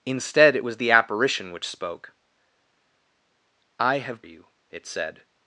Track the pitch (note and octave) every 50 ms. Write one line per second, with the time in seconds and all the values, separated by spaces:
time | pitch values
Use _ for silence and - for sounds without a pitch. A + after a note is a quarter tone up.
0 | _ C3 C3 B2+ - - - D3+ D3+ D3+ C3 A#2 - A#2+ A2+ - A#2+ A#2 A#2 A2+
1 | A2+ - G#2+ G#2+ B2+ C3 - - G2 F#2 F2 F2 - - - _ F#2+ F2 E2+ E2
2 | - - _ _ _ _ _ _ _ _ _ _ _ _ _ _ _ _ _ _
3 | _ _ _ _ _ _ _ _ _ _ _ _ _ _ _ - A#2 B2+ C#3 C#3+
4 | B2 C3+ A#2+ A2 - E2 E2 D#2+ F2 _ _ _ _ _ - E2+ _ - - F#2
5 | D#2+ D#2+ - - _ _ _ _ _